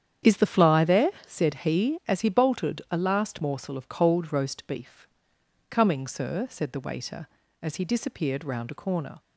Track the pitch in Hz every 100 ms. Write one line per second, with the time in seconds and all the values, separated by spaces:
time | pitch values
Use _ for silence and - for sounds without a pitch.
0 | _ _ 233 208 - - 165 160 160 185
1 | 311 - - - 160 147 170 165 240 320
2 | - 190 220 196 262 247 151 151 - 170
3 | 185 202 214 - 147 135 - 135 - -
4 | 170 170 160 147 135 - - 131 131 -
5 | _ _ _ _ _ _ _ - 214 139
6 | 135 - 127 156 254 - 143 139 135 127
7 | - - 160 _ _ _ 160 - 170 240
8 | 254 - 147 135 147 120 120 147 190 180
9 | 139 - _